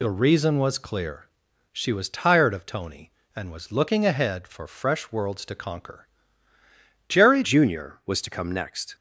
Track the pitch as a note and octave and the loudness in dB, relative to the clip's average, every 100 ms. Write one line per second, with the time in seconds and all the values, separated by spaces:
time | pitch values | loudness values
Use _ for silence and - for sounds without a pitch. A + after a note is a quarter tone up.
0 | A#2 F#2+ C3 D#3+ D#3 C#3+ C3+ C3 - G#2 | -4 2 4 4 2 2 0 -2 -6 -6
1 | E2 C#2+ _ _ _ _ _ - - G2+ | -6 -10 _ _ _ _ _ -8 -4 -4
2 | F#2 - F3 F3 C3+ F#2+ - G#2+ E2+ D2 | -6 -2 2 4 4 0 -8 -10 -10 -14
3 | D#2+ _ _ - F2+ D#2+ - A2 D#3 G#3+ | -20 _ _ -12 -10 -12 -6 -2 0 2
4 | G#3 C3+ B2 F#2 - - D2+ - C3 D3+ | 0 0 -2 -4 -10 -16 -16 -4 -2 -2
5 | - A2+ G2+ G2 - G2+ - E2+ - - | -4 -4 -4 -6 -10 -10 -8 -10 -12 -20
6 | _ _ _ _ _ _ _ _ _ _ | _ _ _ _ _ _ _ _ _ _
7 | _ F3 A3 C4+ A#3+ C#3 C3 E2 C#2 - | _ 6 8 6 4 4 4 0 -10 -12
8 | - F#2+ - - F2 F2+ D#2+ - - - | -4 -4 -4 -8 -4 -4 -6 -10 -12 -12